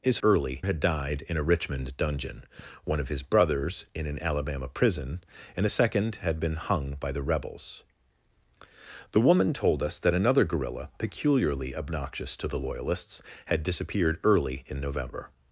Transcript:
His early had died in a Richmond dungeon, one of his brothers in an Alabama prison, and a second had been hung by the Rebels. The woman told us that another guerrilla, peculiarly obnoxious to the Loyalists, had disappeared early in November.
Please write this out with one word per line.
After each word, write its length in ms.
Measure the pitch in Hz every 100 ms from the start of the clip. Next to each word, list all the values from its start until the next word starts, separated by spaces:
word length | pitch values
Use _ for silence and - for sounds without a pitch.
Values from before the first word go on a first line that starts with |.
His 160 | 131 120
early 400 | 107 95 69 67
had 160 | 98 80
died 420 | 87 78 69 71 -
in 100 | 80
a 60 |
Richmond 520 | 73 87 - 67 65
dungeon, 500 | - 78 73 - 58 - - - -
one 160 | - 78
of 100 | 69
his 120 | 69
brothers 640 | 67 107 82 71 76 - -
in 140 | - 76
an 120 | 73
Alabama 440 | 82 73 71 69 65
prison, 560 | - 120 85 65 87 _ - -
and 120 | - 101
a 80 |
second 420 | - - 101 113 -
had 240 | 90 76
been 160 | 80 78
hung 400 | - 90 67 69
by 140 | 71
the 100 | 69
Rebels. 640 | 69 80 - - - - _ _ _ _ _ _ _ - - - - - -
The 100 | -
woman 300 | 123 185 185
told 320 | 143 95 76
us 160 | 73 -
that 140 | 87
another 320 | 90 110 135 85
guerrilla, 440 | 80 64 62 67 _
peculiarly 800 | 110 - 147 139 82 67 65 65
obnoxious 600 | 69 78 67 - 64 -
to 100 | -
the 120 | 67
Loyalists, 600 | 65 60 67 85 - - - - -
had 180 | 80
disappeared 560 | 78 87 85 101 82 78
early 400 | 107 98 69 65 -
in 120 | 69
November. 500 | 69 69 62 - - _ _